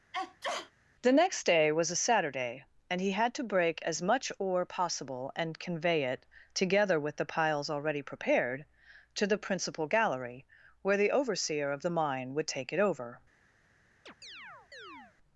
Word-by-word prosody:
The 250 - +6
next 335 +7 +5
day 155 -2 +6
was 170 +3 +1
a - - -2
Saturday, 140 - +1 0.3
and 180 0 -1
he 195 +1 0
had 230 +5 +2
to 290 - -4
break 180 -7 +1
as 165 +2 -2
much 235 +8 +1
ore 180 -2 0
possible 135 -8 -4
and 160 -1 -3
convey 170 -2 0
it, 130 -1 -4 0.3
together 195 -1 +4
with 150 0 -5
the 165 - 0
piles 155 -1 0
already 145 0 -2
prepared, 150 - 0 0.5
to - - +1
the 210 0 +2
principal 175 -4 -3
gallery, 135 - 0 0.4
where 200 0 +3
the 205 +1 +3
overseer 165 - 0
of 140 0 -5
the 180 - -1
mine 135 -6 -2
would 155 +1 -2
take 135 0 -4
it 155 - 0
over. 135 -12 -1
165 Hz, 150 wpm, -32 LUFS, 145-195 Hz, 0.5 s, The